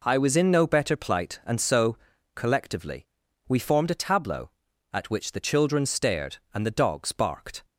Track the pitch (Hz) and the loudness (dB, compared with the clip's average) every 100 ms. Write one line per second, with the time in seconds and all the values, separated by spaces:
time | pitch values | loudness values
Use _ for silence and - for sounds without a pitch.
0 | 123 135 139 151 185 175 160 151 143 151 | 2 2 4 4 4 4 4 2 2 -4
1 | - 90 90 - - 117 - 123 113 113 | 0 -2 -2 -10 -4 -2 2 2 2 0
2 | _ _ _ - 120 131 - 95 78 65 | _ _ _ -6 -2 -2 -4 -10 -8 -12
3 | _ _ _ _ _ 127 - 151 165 175 | _ _ _ _ _ -2 2 0 2 -4
4 | - 196 123 69 60 _ _ _ _ 101 | 0 -2 0 -8 -8 _ _ _ _ -8
5 | - 107 - 98 - 147 151 147 139 - | -4 -6 -4 -8 -2 0 2 0 -2 0
6 | 123 82 69 - _ 104 107 104 120 73 | 0 0 -6 -12 _ -6 -2 0 0 0
7 | - - 101 73 - - _ | -10 -2 -4 -4 -14 -18 _